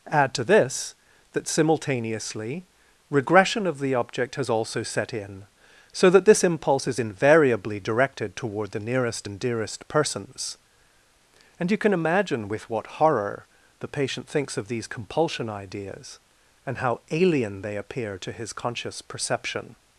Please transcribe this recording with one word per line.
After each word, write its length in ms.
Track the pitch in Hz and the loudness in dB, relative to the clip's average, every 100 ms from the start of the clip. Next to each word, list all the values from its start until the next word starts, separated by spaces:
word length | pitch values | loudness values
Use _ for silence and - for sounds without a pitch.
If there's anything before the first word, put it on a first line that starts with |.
| - | 2
Add 240 | 151 135 | 2 2
to 80 | - | 0
this, 520 | 117 208 131 - - - _ _ _ | 4 6 6 -2 -10 -14 _ _ _
that 140 | - - | -6 -2
simultaneously 1160 | - 156 156 - 127 113 110 - 110 110 160 - _ _ _ _ | 2 2 2 0 -4 -2 -6 -6 -8 -8 -8 -12 _ _ _ _
regression 580 | 143 131 175 185 233 185 | 0 6 6 6 0 -2
of 120 | 139 | -2
the 140 | 139 | -2
object 420 | 127 120 - 123 | 0 -2 -4 -4
has 140 | - 127 | -4 -2
also 340 | 113 113 120 | -2 -2 -6
set 300 | 107 - 107 | -4 -4 -4
in, 320 | 113 98 98 101 _ _ - _ | -6 -10 -14 -18 _ _ -20 _
so 180 | - 185 | 4 6
that 160 | 185 | 8
this 180 | 185 208 | 8 6
impulse 440 | 185 165 - 139 - | 4 0 0 0 0
is 120 | 127 | -4
invariably 800 | 113 98 139 160 139 110 107 104 | -4 2 6 8 6 2 -2 -6
directed 560 | 95 113 135 - 107 - | -2 2 2 0 -8 -6
toward 360 | 120 101 104 | -6 -6 -6
the 80 | 110 | -6
nearest 480 | 107 131 120 - | -4 -2 -2 -6
and 140 | 104 98 | -12 -6
dearest 480 | 123 117 104 - - | -4 -2 -6 -10 0
persons, 680 | 151 147 - 98 - - - _ _ _ _ _ _ _ _ _ _ | 0 0 -4 -12 -12 -12 -12 _ _ _ _ _ _ _ _ _ _
and 120 | 175 | -2
you 60 | 208 | 2
can 160 | 220 | 2
imagine 560 | 185 160 185 190 127 101 | 2 2 0 0 -4 -4
with 200 | 107 - | -8 -4
what 160 | 110 | -6
horror 600 | - - 156 127 101 113 - _ _ _ | -6 2 4 4 0 -6 -16 _ _ _
the 80 | - | -10
patient 400 | - 131 - - | -4 -4 -4 -4
thinks 300 | 151 131 - | -4 -4 -8
of 100 | 104 | -6
these 200 | 117 - | -8 -6
compulsion 640 | - 107 - 160 - 117 | -12 -6 -2 -2 -2 -6
ideas 680 | 104 98 104 98 - - - _ _ _ _ - | -8 -10 -10 -10 -14 -16 -20 _ _ _ _ -10
and 120 | 127 | -4
how 220 | 127 117 _ | -2 -2 _
alien 500 | 160 185 151 107 98 | 2 4 4 0 -4
they 160 | 104 104 | -8 -8
appear 420 | - 139 110 98 | -8 -8 -6 -8
to 140 | - | -10
his 200 | 110 113 | -10 -12
conscious 480 | - 123 117 110 - | -6 -6 -6 -10 -12
perception. 760 | - - - 123 - 104 - - _ | -14 -10 -4 -4 -4 -8 -10 -20 _